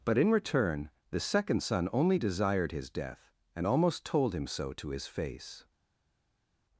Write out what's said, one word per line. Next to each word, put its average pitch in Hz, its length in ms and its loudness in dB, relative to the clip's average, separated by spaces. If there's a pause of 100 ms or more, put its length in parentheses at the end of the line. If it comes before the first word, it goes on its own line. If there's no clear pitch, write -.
But 113 140 2
in 175 140 6
return 90 580 2 (220)
the 90 80 0
second 202 420 2
son 92 320 0
only 180 240 2
desired 98 560 0
his 69 180 -6
death, - 440 -8 (200)
and 85 140 -2
almost 151 400 2
told 131 300 0
him 73 120 -2
so 67 280 -6
to 73 160 -8
his 69 160 -6
face. - 580 -8 (1160)